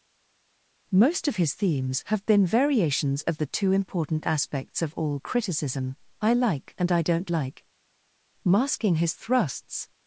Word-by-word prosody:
Most 270 - +4
of 290 - 0
his 170 -7 +1
themes 135 -10 -1
have 215 -2 -1
been 205 -3 +6
variations 170 - +2
of 165 -2 -2
the 155 - -1
two 195 +6 0
important 170 -5 -1
aspects 145 0 -1
of 155 -2 -3
all 150 -4 -2
criticism, 145 - -2 0.2
"I 220 +3 +4
like" 225 - -1
and 180 -1 0
"I 170 -1 +4
don't 170 +2 -1
like." 150 -6 -3 0.8
Masking 205 - +2
his 165 0 +1
thrusts 230 - -2
170 Hz, 145 wpm, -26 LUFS, 150-210 Hz, 0.8 s, been